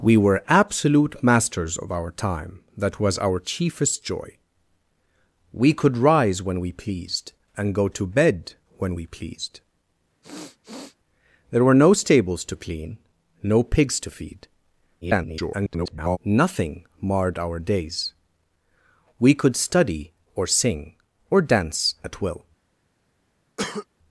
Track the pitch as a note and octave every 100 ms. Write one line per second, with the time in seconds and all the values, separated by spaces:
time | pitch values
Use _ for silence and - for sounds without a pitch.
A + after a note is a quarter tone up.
0 | A2 A2+ G2+ F#2+ - E3+ G#3 - D3 D3
1 | D3+ - A#2+ A#2+ - - E2 - G2 F2
2 | E2+ - G#2 E2 E2+ F#2 _ - G2+ -
3 | G#2 F#2 G2+ F#2 - - E3+ - C#3+ -
4 | - F2+ - _ _ _ _ _ _ _
5 | _ _ _ _ _ - C3+ D3 C#3+ A#2+
6 | C#3 D#3+ A2+ F#2 F#2+ F2+ F2+ - - F#2
7 | F2+ - - _ _ - G2+ F#2+ G2 -
8 | G2 A2 D#3+ F2+ - _ _ _ F#2+ F2
9 | E2 - - - - - _ _ _ _
10 | _ _ - - D4+ _ - C4+ D4 _
11 | _ _ _ _ _ A#2 B2+ C3 D#3 G3+
12 | - D3 F#2 F2 - F#2+ - E2 E2 A2
13 | _ _ _ _ G#2 A2 A#2+ - C3 -
14 | - - - - - _ _ _ _ _
15 | E2+ G2+ E2+ D#2+ E2+ G2+ G2+ E2 E2+ D#2
16 | E2 F2+ G#2 G#2+ E3+ - E2 E2+ _ _
17 | F#2+ G2 F#2 E2+ E2+ E2+ E2 G2+ D#2+ -
18 | - _ _ _ _ _ _ _ _ _
19 | _ _ B2 C#3+ C#3 A#2+ - F3 C3+ D#2+
20 | D2+ _ _ - F2+ - B2+ D#2+ D2+ _
21 | _ _ _ F#3+ D#3 A2+ D#2+ - - -
22 | - - G2 - _ _ _ _ _ _
23 | _ _ _ _ _ - G3+ G#3+ - _
24 | _